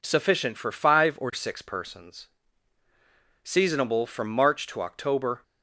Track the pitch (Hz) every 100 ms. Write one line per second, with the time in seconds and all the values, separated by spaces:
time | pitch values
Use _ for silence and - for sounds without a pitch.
0 | - 156 - - 123 107 117 - 151 151
1 | 160 143 127 - 113 - - 95 87 -
2 | 87 - - _ _ _ _ _ _ _
3 | _ _ _ _ - 180 190 147 120 113
4 | 117 - 107 113 139 151 - 113 87 -
5 | 143 139 131 120 _ _